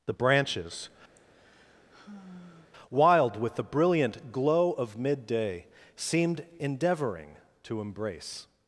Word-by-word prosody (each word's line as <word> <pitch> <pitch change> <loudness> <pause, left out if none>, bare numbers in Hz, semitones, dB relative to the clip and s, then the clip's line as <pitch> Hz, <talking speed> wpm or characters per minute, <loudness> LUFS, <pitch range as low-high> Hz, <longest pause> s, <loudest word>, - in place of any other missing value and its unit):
The - - -3
branches, 130 -9 +1 2.0
wild 135 -5 +6
with 115 0 -3
the - - -4
brilliant 150 - +1
glow 155 +6 +3
of 110 -3 -6
midday, 115 -8 -3 0.3
seemed 165 -2 -1
endeavoring 140 - -3 0.3
to 110 -2 -7
embrace. 105 +1 -9
130 Hz, 90 wpm, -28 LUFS, 110-155 Hz, 2.0 s, wild